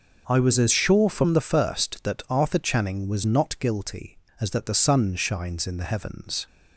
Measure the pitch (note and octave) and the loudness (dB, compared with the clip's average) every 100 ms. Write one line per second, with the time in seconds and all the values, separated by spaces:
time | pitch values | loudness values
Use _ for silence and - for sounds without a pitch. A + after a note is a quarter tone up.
0 | _ _ - B2+ B2+ B2 A#2 - - G3+ | _ _ 0 4 4 4 2 2 4 4
1 | G#3+ - C#3 E3 - D#3+ F#2+ - - - | 4 2 2 2 2 0 0 -4 -6 -6
2 | G#2 G2 - C3 D3+ E3+ - A#2+ G2 G2 | -6 -6 -4 0 0 0 0 -2 -2 -4
3 | G2 G#2 A2 B2 D#3 - B2 G#2 - - | -4 -2 2 2 0 -2 -2 -2 -6 -10
4 | - - _ _ G#2 A2+ - G#2+ - C#3 | -14 -18 _ _ -4 -4 -2 0 2 4
5 | G2+ F2+ - F#2+ F2 E2+ - F2+ F2 G#2+ | 2 -2 -4 -4 -6 -6 -6 -6 -4 -6
6 | - - - - - _ _ | -6 -12 -10 -10 -10 _ _